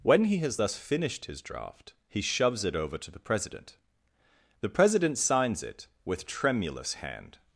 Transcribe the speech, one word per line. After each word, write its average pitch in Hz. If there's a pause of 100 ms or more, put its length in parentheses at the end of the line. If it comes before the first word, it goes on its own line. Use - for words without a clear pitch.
When 175
he 208
has 156
thus 104
finished -
his 71
draft - (140)
he 104
shoves 123
it 87
over 78
to -
the -
President. - (840)
The 107
President 175
signs 123
it 53 (180)
with 92
tremulous 87
hand. 55 (160)